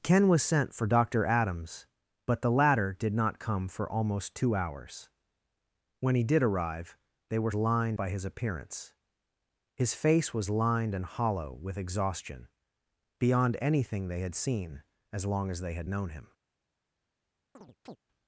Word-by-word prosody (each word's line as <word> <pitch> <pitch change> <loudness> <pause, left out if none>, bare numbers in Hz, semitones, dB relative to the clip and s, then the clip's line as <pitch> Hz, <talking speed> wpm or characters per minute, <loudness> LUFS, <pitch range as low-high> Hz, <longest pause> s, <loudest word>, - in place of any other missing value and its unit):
Ken 190 +3 +7
was 170 -5 +7
sent 145 -4 +2
for 115 - -2
Doctor 120 -1 +3
Adams, 95 -8 0 0.4
but 120 -2 0
the 120 - +2
latter 120 -7 +4
did 105 +2 -2
not 110 -1 +1
come 95 -4 -3
for 95 - -5
almost 105 -2 -2
two 120 -4 +1
hours. 85 -7 -6 0.9
When 130 0 +2
he 120 - +3
did 155 +7 +4
arrive, 85 -7 -1 0.3
they 110 - -1
were 110 0 0
lined 115 0 +1
by 100 -2 -2
his 95 0 -4
appearance. 95 - -7 0.8
His 125 -4 +1
face 155 -2 +3
was 105 -3 -2
lined 115 0 +1
and 95 -1 -4
hollow 95 - -2
with 95 +10 -9
exhaustion, 90 -9 -4 0.7
beyond 125 0 +3
anything 125 -9 0
they 90 0 -5
had 90 -2 -6
seen 90 - -3 0.3
as 100 -1 -5
long 100 -1 -2
as 90 -1 -5
they 90 -2 -6
had 85 +1 -7
known 100 -1 -4
him. 80 -2 -14
105 Hz, 150 wpm, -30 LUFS, 95-120 Hz, 0.9 s, Ken